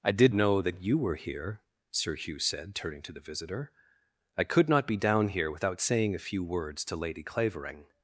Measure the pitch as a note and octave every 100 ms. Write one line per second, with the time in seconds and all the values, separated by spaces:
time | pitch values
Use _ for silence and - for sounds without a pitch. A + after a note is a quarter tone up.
0 | G#2 G2+ B2+ G#2 G#2 G2 F2+ F2+ F#2 D#3
1 | G#2+ D2 E2+ C#2+ E2 G#2+ _ _ _ -
2 | - D2+ - C#2+ - D2 F2 G2 E2 C#2+
3 | - D2+ D2 D2+ D#2+ G2+ D3 _ _ _
4 | _ _ _ - - E3+ D#3 D3 B2+ G#2
5 | G#2+ G#2+ G#2 F#2 D#2 D2+ G2 F#2 - A#2+
6 | G#2+ F2+ - G2 F2 F2 D#2 D2+ - E2
7 | E2 E2 D#2 - A2+ E2 C#2+ D2 D2 _